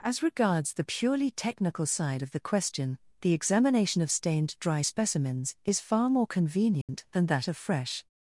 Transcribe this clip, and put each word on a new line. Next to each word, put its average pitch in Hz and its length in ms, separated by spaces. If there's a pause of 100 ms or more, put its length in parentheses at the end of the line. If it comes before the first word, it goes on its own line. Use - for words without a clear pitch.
As 247 200
regards 196 500
the 165 100
purely 269 480
technical 196 560
side 139 380
of 135 80
the 147 80
question, 139 600 (220)
the 180 120
examination 208 680
of 156 120
stained 156 480
dry 156 240
specimens 135 840
is 202 160
far 233 300
more 262 180
convenient 170 880
than 175 140
that 139 200
of 165 80
fresh. - 500 (240)